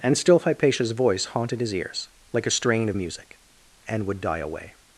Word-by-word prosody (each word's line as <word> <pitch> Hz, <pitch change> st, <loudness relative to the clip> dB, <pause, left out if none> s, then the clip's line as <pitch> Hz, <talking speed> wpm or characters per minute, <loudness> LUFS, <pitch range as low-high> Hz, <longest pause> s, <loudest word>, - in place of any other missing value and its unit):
And 130 Hz, +4 st, +3 dB
still 175 Hz, -1 st, +7 dB
Hypatia's 145 Hz, -7 st, +2 dB
voice 115 Hz, -6 st, +2 dB
haunted 120 Hz, +5 st, -4 dB
his 115 Hz, -4 st, -2 dB
ears, 95 Hz, -, -5 dB, 0.2 s
like -, -, -1 dB
a -, -, 0 dB
strain 115 Hz, -2 st, +2 dB
of 100 Hz, -, -3 dB
music, 90 Hz, -5 st, -8 dB, 0.5 s
and 110 Hz, -2 st, -4 dB
would 100 Hz, -1 st, -4 dB
die -, -, -2 dB
away. -, -, -9 dB
115 Hz, 195 wpm, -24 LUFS, 100-125 Hz, 0.5 s, still